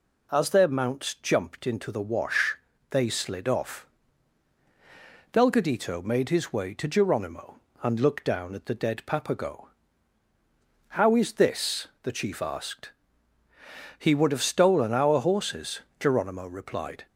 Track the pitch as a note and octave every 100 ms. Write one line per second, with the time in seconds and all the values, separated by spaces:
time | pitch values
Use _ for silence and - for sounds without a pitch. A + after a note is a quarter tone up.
0 | _ _ _ C#3+ D3+ G3 F3+ C3+ B2+ C3+
1 | - - - C#3 F2 - B2+ A2+ - G#2+
2 | G#2 A2+ C#2+ - - - _ _ _ C#3
3 | A#2 - - F#2 A2 A2 C2+ - - _
4 | _ _ _ _ _ _ _ _ _ -
5 | - - _ A3 B3 A#3+ D#3+ A#2+ - F2
6 | F#2+ B2 C3 E3+ - A2+ F#2 - D3+ G3+
7 | G3 C3 F2+ E2+ - - _ _ B2 A#2
8 | C#3+ D3 - F#2 F2+ G2 - A#2 A#2 A2+
9 | - D3+ - C#3 C#2+ - - _ _ _
10 | _ _ _ _ _ _ _ _ _ -
11 | A3 A#3 G#3+ - C#3+ - - - - _
12 | - - G#2+ - D#2+ C#2 - - - _
13 | _ _ _ _ _ _ - - - -
14 | E3 C#3+ D#3 C3+ - - F#3 F3+ A2 A#2+
15 | D3 D3+ E3 F#3 - D#2+ D2+ - _ _
16 | D3 B2+ F#2+ F#2 F#2 F#2 - F#2 D2+ D2+
17 | -